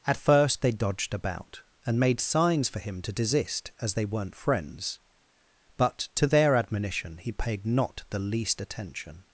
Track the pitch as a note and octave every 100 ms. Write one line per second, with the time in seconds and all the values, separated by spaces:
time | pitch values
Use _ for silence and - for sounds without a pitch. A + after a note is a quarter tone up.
0 | - C#3 - C#3+ D3 - B2+ A2 G2+ G2
1 | - G2 G2 F2 - - _ _ - A#2
2 | B2+ B2 - D#3 E3+ E3 B2 G#2 A2 F#2
3 | F2+ G2 A2 C#3+ - - - - A2+ A2+
4 | G#2+ G#2+ F#2 - - A#2+ D2 - - -
5 | _ _ _ _ _ _ _ - B2 -
6 | - - D3 D3+ D3+ B2+ A2 G#2 G#2 -
7 | D#2+ E2 B2 - A#2 G#2 G#2+ B2 B2 -
8 | - G2+ G2+ A2+ A2 - G2+ - F#2+ -
9 | - E2 -